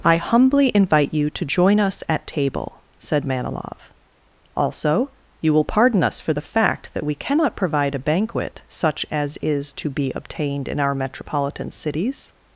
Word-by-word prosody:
"I 165 +1 +6
humbly 260 +8 +4
invite 160 -9 +4
you 150 -1 +1
to 175 - -5
join 185 +8 +4
us 195 -2 +3
at 155 - 0
table," 140 -3 -4
said 150 -2 -1
Manilov. 130 -3 -6 0.7
"Also, 185 - +1 0.3
you 160 -1 +2
will 155 0 +4
pardon 220 -5 +4
us - - +1
for 155 - 0
the 145 - -4
fact 220 +6 0
that - - -4
we 150 0 -1
cannot 285 - 0
provide 145 -7 0
a - - -3
banquet 165 - -2
such 155 -3 0
as 145 -1 -2
is 145 -1 -2
to 150 - -4
be 135 -1 -2
obtained 140 -2 -5
in - - -4
our 140 -1 +1
metropolitan 140 +1 -4
cities? 170 - -3
155 Hz, 165 wpm, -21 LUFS, 145-200 Hz, 0.7 s, I